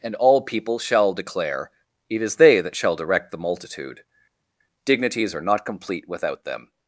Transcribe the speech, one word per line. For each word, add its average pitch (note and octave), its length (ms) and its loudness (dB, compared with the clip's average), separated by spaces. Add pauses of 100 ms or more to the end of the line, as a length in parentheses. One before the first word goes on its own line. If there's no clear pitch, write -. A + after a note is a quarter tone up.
And A2+ 140 -10
all C3 260 6
people A#2 380 -4
shall G#2+ 340 2
declare, D#2+ 580 -6 (380)
'It A2+ 120 -4
is G#2+ 140 -4
they D3 260 8
that E2+ 140 -8
shall F2 200 0
direct E2+ 360 -4
the F#2+ 60 -12
multitude; E2 680 -8 (840)
dignities A#2 480 0
are D#2 80 -8
not G2+ 240 0
complete F#2 420 -8
without E2 360 -6
them.' A#1+ 260 -10 (180)